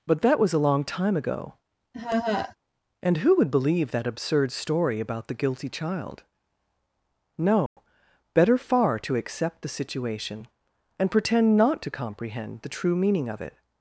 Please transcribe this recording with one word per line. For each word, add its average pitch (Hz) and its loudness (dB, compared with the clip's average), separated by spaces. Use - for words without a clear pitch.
But 160 2
that 262 4
was 190 2
a 151 2
long 143 4
time 196 -2
ago! 127 -4
And 175 2
who 311 4
would 185 2
believe 147 2
that 117 -2
absurd 131 0
story 151 -2
about 113 -6
the 127 -4
guilty 135 -4
child? 160 -8
No; 185 0
better 202 6
far 208 2
to 131 -2
accept - -6
the 147 -10
situation, 110 -8
and 190 0
pretend 220 4
not 233 4
to - -6
comprehend 110 -8
the - -10
true 175 -2
meaning 180 2
of 110 -8
it. 80 -10